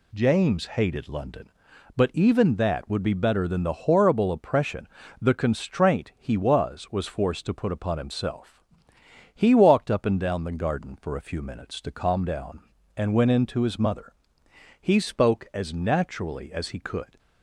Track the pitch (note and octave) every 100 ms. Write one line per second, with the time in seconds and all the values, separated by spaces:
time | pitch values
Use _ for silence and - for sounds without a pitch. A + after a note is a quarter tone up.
0 | _ G#2 A#2+ F3+ F3 F2+ - - G2+ D2+
1 | - C#2+ C2+ - - _ _ - - -
2 | B2+ D#3 G#3+ A#3+ G3+ G2+ A2 C#2 - G#2
3 | G2 F#2+ A2+ G#2+ F2+ F2+ E2+ E2 - F3
4 | G3+ A#2+ G2 E2 - C#3 D3 - - -
5 | - - A2+ B2+ B2+ A2 - - F#3 C#3+
6 | - _ - G#2 G2+ C#3 B1+ - - G#2
7 | - - G2 E2 - F#2+ G2+ F2 F#2 D#2+
8 | C#2 - F2+ - - _ _ _ _ _
9 | _ - - _ A3 B3+ F#3 C3+ - G#2
10 | G#2+ G2 F2+ F2 E2+ E2 D#2+ D2 C#2 C2
11 | - C#2 - E2 C2+ B1+ - - - -
12 | F2+ F#2 F2 D2+ - - _ _ _ -
13 | G#2 A2 A#2+ B2 B2 A#2+ A#2+ G#2 A2 G2+
14 | - _ _ _ _ _ - _ - G3+
15 | - - A#2+ A2+ - G#2 E2 E2+ F#2 D#3+
16 | F3 - E2+ C2+ D2 E2+ E2 E2+ - E2+
17 | - _ _ _